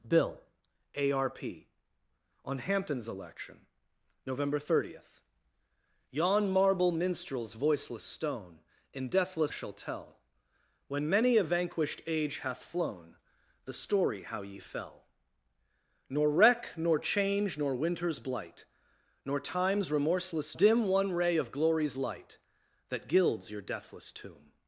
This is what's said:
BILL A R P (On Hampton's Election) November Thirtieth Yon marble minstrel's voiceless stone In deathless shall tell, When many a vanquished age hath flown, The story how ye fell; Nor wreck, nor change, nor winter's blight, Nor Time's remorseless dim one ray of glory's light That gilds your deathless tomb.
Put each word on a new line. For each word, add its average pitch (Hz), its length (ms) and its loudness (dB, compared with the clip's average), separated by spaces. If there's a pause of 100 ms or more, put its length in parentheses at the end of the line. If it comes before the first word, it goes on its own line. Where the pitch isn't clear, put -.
BILL 123 340 2 (540)
A 143 160 0
R 135 180 0
P 101 380 -10 (760)
(On 135 140 -6
Hampton's 120 500 -4
Election) 90 600 -12 (580)
November 143 320 -2
Thirtieth 120 640 -2 (880)
Yon 190 420 2
marble 190 400 4
minstrel's 160 640 -2
voiceless 131 500 0
stone 104 580 -4 (320)
In 131 160 -6
deathless 160 440 0
shall 107 220 -6
tell, - 460 -10 (720)
When 143 200 -2
many 233 280 4
a 196 80 6
vanquished 170 600 -2
age 156 340 -2
hath - 260 -6
flown, 98 500 -6 (500)
The 131 80 -8
story 147 500 0
how 107 200 -6
ye 98 160 -10
fell; 85 480 -10 (1000)
Nor 147 220 2
wreck, 220 460 6
nor 160 220 2
change, 202 580 0
nor 143 200 0
winter's 165 420 -2
blight, 113 460 -6 (600)
Nor 139 140 -2
Time's 180 540 0
remorseless 156 640 0
dim 220 360 6
one 190 240 2
ray 175 240 2
of 127 160 0
glory's 156 460 2
light 107 400 -6 (500)
That 117 220 -6
gilds 139 420 2
your 104 120 -8
deathless 101 500 -8
tomb. 80 400 -14 (160)